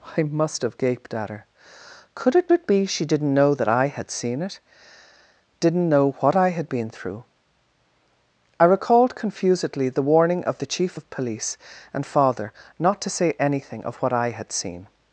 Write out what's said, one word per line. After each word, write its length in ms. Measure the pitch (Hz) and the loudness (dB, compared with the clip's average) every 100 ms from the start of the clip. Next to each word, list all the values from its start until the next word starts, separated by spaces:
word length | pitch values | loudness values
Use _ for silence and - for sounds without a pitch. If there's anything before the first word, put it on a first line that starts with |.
| - - | -4 -2
I 60 | |
must 380 | 151 151 156 - | -2 -2 -4 -2
have 160 | 117 - | -6 -2
gaped 360 | 127 123 - | -2 -2 -6
at 160 | 113 101 | -8 -8
her. 160 | 104 - _ - - - - _ | -10 -16 _ -20 -20 -20 -20 _
Could 200 | - 254 | -2 2
it 160 | 349 359 | 2 2
it 160 | 339 - | 0 2
be 200 | 196 196 | 0 0
she 180 | - | -4
didn't 280 | 151 151 147 | -2 0 2
know 220 | 139 143 | 4 4
that 140 | 139 104 | 2 2
I 180 | 120 143 | 2 0
had 240 | 120 - | -2 -10
seen 320 | - 120 127 | -8 -6 -6
it? 160 | 190 - _ _ - - - _ _ _ _ _ | -8 -10 _ _ -20 -20 -20 _ _ _ _ _
Didn't 280 | 170 175 170 | 0 2 2
know 280 | 143 139 - | 4 2 2
what 140 | 135 | 2
I 160 | 185 185 | 4 2
had 180 | 170 147 | 0 -4
been 220 | 127 113 | -6 -6
through? 340 | - 92 104 - _ _ _ _ _ _ _ _ _ _ _ _ _ | -8 -10 -10 -14 _ _ _ _ _ _ _ _ _ _ _ _ _
I 60 | |
recalled 500 | 170 190 - 233 247 | 4 4 4 4 4
confusedly 760 | - 214 - 185 180 147 139 131 | -2 -8 -2 0 0 -2 -4 -2
the 120 | 127 | -2
warning 400 | 139 160 170 180 | 2 4 4 0
of 140 | - 127 | -4 -6
the 80 | 135 | -6
Chief 320 | - 180 - | -4 -4 -6
of 140 | _ | _
Police 480 | - 123 110 - - - - - | -8 -6 -6 -10 -12 -18 -20 -10
and 140 | 135 139 | -8 -2
father 460 | 151 135 120 104 - - _ | 2 2 0 -10 -12 -20 _
not 240 | 170 202 | 0 0
to 80 | 196 | -8
say 240 | - 170 - | -2 -2 0
anything 440 | 143 139 - 113 | -2 -2 -6 -10
of 120 | - - | -10 -4
what 160 | 127 | -2
I 180 | 123 120 | 0 -2
had 220 | 107 - | -6 -10
seen. 360 | - 95 87 104 _ _ | -8 -8 -12 -18 _ _